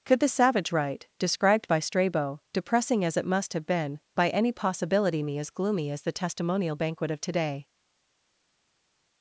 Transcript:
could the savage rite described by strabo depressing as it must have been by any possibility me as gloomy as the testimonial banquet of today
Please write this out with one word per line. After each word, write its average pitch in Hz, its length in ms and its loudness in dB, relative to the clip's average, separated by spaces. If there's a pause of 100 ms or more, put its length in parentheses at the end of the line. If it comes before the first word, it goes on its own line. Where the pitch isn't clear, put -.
could 254 160 4
the 294 80 4
savage 247 440 2
rite 147 360 -2 (120)
described 196 500 2
by 160 120 2
strabo 160 600 0 (140)
depressing 226 500 0
as 165 140 0
it - 80 -2
must 190 260 -2
have 160 140 -6
been 151 340 -2 (160)
by 175 140 2
any 233 240 0
possibility 185 680 0
me 147 160 -4
as 151 120 -6
gloomy 180 420 -2
as 147 120 -8
the 165 100 -2
testimonial 175 640 -2
banquet 160 340 -4
of 147 80 -4
today 156 500 -4 (1500)